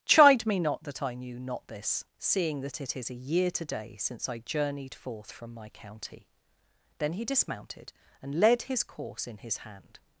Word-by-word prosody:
"Chide 285 -7 +10
me 210 -4 +1
not, 155 -4 -1
that 145 0 -8
I 135 -3 -2
knew 125 0 -9
not 125 0 -7
this, 105 -2 -2
seeing 160 -7 +1
that 140 0 -6
it 135 - -3
is 125 -4 -4
a 125 - -8
year 165 +9 0
to 170 - -2
day 110 -7 -7
since 115 +3 -2
I 120 -3 -5
journeyed 140 +2 -3
forth 110 -4 -10
from 115 0 -13
my 110 -2 -13
county." 105 0 -13 0.7
Then 150 +1 -1
he 220 +6 -5
dismounted, 275 +1 -1 0.3
and 140 +4 -4
led 235 +4 +6
his 260 -3 0
course 115 +4 -8
in 115 -3 -11
his 115 +2 -3
hand. 105 -3 -16
135 Hz, 195 wpm, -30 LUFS, 115-170 Hz, 0.7 s, Chide